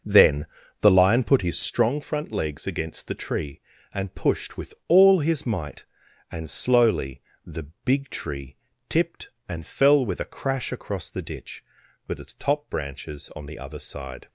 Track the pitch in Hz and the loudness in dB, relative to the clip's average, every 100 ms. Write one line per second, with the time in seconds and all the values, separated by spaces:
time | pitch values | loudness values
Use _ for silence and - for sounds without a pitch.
0 | 107 101 85 71 73 - _ _ 104 92 | 6 6 6 4 -8 -14 _ _ 6 6
1 | 92 120 123 135 90 - - - 113 143 | 6 2 2 0 2 2 2 4 0 0
2 | - 151 147 104 78 69 - 80 80 - | -4 -4 -2 -2 -2 -4 -6 -4 -6 -8
3 | - 101 - 113 76 - _ _ _ 101 | -10 -8 -4 -4 -4 -10 _ _ _ -6
4 | 98 - 151 98 - - 80 - - 180 | -6 0 0 0 -4 -10 -10 -14 2 6
5 | 196 190 147 160 127 95 73 - _ _ | 6 4 0 -2 -2 -2 -4 -10 _ _
6 | _ _ _ 82 80 - - 123 117 82 | _ _ _ -8 -4 -2 2 4 4 2
7 | 67 65 _ _ - 80 73 _ - 139 | -6 -10 _ _ -8 -8 -8 _ -2 -2
8 | 139 - 82 71 67 _ _ _ _ 160 | -2 -8 -6 -6 -8 _ _ _ _ -2
9 | 170 _ - _ - 82 80 - 139 147 | -2 _ -20 _ -8 -8 -8 2 4 4
10 | 117 90 - - 135 120 - 123 - 98 | 2 -4 -6 -6 -4 -4 -6 -8 -6 -6
11 | - - 82 71 - - _ _ _ _ | -4 -8 -6 -10 -10 -16 _ _ _ _
12 | - 78 69 - - 147 _ 80 71 69 | -8 -8 -8 -6 -2 -2 _ -6 -6 -10
13 | - 73 - - 73 57 67 73 - 73 | -10 -10 -10 -10 -10 -10 -10 -8 -8 -8
14 | 67 64 - | -8 -10 -12